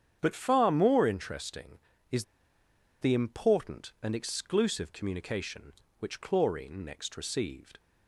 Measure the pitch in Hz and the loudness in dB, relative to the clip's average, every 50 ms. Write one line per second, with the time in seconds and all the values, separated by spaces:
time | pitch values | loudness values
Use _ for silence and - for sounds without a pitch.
0 | _ _ _ _ - 160 - - - - 262 262 240 196 156 147 185 240 277 254 | _ _ _ _ -2 -2 -2 -2 0 2 4 6 6 6 6 6 6 6 6 6
1 | 170 117 101 90 - - 82 - - - - 71 60 - - - _ _ _ _ | 4 4 2 0 -6 -8 -8 -8 -8 -10 -10 -12 -14 -14 -20 -20 _ _ _ _
2 | _ _ 127 123 113 _ _ _ _ _ _ _ _ _ _ _ _ _ _ _ | _ _ -4 -4 -4 _ _ _ _ _ _ _ _ _ _ _ _ _ _ _
3 | - 131 127 120 120 110 _ - - 226 214 175 - - 71 - - - _ _ | 0 2 2 2 2 -2 _ 0 4 4 4 4 2 -6 -14 -14 -14 -18 _ _
4 | - 110 110 117 - - - - - - 185 202 233 214 - - 87 - - - | -6 -4 -4 -4 -6 -6 -8 -8 -6 0 2 2 2 2 0 -4 -6 -8 -8 -6
5 | 104 101 92 90 - - 113 101 90 - - - 113 - - - _ _ _ _ | -4 -4 -4 -4 -6 -4 -6 -4 -4 -6 -10 -12 -16 -20 -20 -20 _ _ _ _
6 | - 104 - - - - 196 190 165 113 85 71 65 69 78 98 90 - - _ | -10 -10 -10 -12 -6 0 2 2 2 2 0 -4 -8 -10 -10 -10 -10 -10 -10 _
7 | - - - - - - - 139 110 71 65 65 - - - - _ _ _ _ | -12 -12 -10 -10 -10 -4 -4 -4 -4 -4 -6 -12 -18 -20 -20 -20 _ _ _ _
8 | _ | _